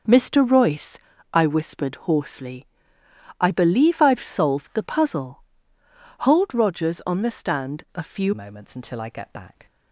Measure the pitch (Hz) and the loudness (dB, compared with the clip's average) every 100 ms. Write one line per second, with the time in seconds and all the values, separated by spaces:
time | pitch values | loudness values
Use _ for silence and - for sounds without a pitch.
0 | - 247 - 285 247 262 220 151 - - | 6 4 6 2 4 4 4 0 -6 -10
1 | _ _ _ 165 156 156 160 - 139 135 | _ _ _ 2 2 0 -2 -6 -6 -6
2 | - 156 143 - 127 127 _ _ _ _ | -2 -2 -2 -10 -10 -14 _ _ _ _
3 | _ _ - - 180 180 170 196 311 - | _ _ -20 0 0 4 2 4 2 4
4 | 294 254 - - 151 139 - 143 - - | 2 4 -2 -2 0 -2 -4 -8 -4 -2
5 | 311 151 131 - _ _ _ _ _ _ | 0 -2 -8 -16 _ _ _ _ _ _
6 | - _ 247 320 392 233 214 170 165 170 | -20 _ 2 2 2 0 -2 0 -4 -4
7 | - 180 233 - - 147 131 151 _ - | -4 -2 -4 -4 -4 -4 -6 -12 _ -12
8 | - - 190 202 101 104 104 127 - 117 | -10 -4 -4 -4 -8 -14 -10 -10 -10 -10
9 | 113 - 104 104 92 _ _ _ _ | -10 -12 -14 -16 -18 _ _ _ _